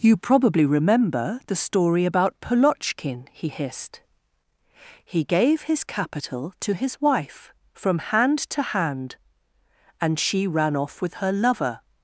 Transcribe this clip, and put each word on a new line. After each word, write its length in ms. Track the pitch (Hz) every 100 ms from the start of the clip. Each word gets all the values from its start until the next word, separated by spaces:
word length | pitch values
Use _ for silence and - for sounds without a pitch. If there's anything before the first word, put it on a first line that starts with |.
"You 140 | 220 208
probably 480 | - 262 240 160
remember 760 | 147 147 165 240 214 131 120 247
the 100 | -
story 500 | 190 - 190 170 170
about 360 | 180 180 185 _
Polochkin," 840 | - 240 285 - - - 139 123 127
he 180 | - 156
hissed. 520 | - 139 - - - _ _ _ _ _ _ _ _ - -
"He 180 | _ 175
gave 400 | 147 175 254 311
his 200 | - 311
capital 720 | - - 170 147 - 127 147 _
to 140 | -
his 280 | 185 262 -
wife 500 | 294 240 143 - - _ _
'from 240 | - 190 170
hand 400 | - 214 262 294 -
to 140 | -
hand' 560 | 262 202 160 135 131 - _ _ _ _ _ _ _ _
and 180 | 165 156
she 300 | - 190 190
ran 260 | 156 156
off 280 | 147 143 -
with 140 | 175 -
her 180 | 190
lover." 480 | 196 240 247 131 113 _ _